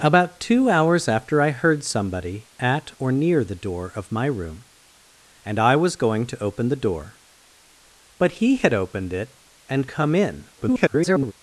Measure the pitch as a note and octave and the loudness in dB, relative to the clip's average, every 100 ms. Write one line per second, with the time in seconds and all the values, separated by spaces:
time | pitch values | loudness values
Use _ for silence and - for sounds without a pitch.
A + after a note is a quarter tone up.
0 | D3+ F3 F3 - - A#3+ C4 E3+ D#3+ E3+ | 4 4 2 -6 0 2 4 4 4 2
1 | - A2 - D3+ D3 C3 E3 D3+ - A2+ | 2 -2 0 2 2 2 0 0 -2 -4
2 | G2+ F2+ F2 G2+ - - B2 C#3+ - - | -2 -4 -8 -10 -14 -4 0 0 -4 -6
3 | C3 C3 E3 E3 G2+ F#2 G2+ F2 F#2 A2 | -2 0 2 2 0 -6 -6 -6 -6 -10
4 | F#2+ A2 C3+ A#2 E2 E2 B2 _ _ _ | -6 -4 -2 -4 -8 -10 -18 _ _ _
5 | _ _ _ - G2+ G#2 A2+ C#3 F3 - | _ _ _ -16 -6 2 4 4 2 0
6 | A#2 A2 A#2+ - G#2 - A#2+ C#3 A#2 E2 | 0 0 -4 -4 -6 -2 -4 -2 -2 -4
7 | F2+ - _ _ _ _ _ _ _ _ | -10 -20 _ _ _ _ _ _ _ _
8 | _ _ F3+ - A3+ C4 F3+ G#2+ F#2+ G2+ | _ _ -2 2 0 4 2 2 -2 -4
9 | F#2 F2+ A#2 - _ _ - C3+ C3 - | -4 -6 -6 -12 _ _ -4 -4 -2 -2
10 | D3 E3+ F3 D2 - - A#2 B3+ F3+ D3+ | 0 2 0 -4 -16 -6 -2 2 2 2
11 | F3 F#3 C3 - | 2 2 0 -6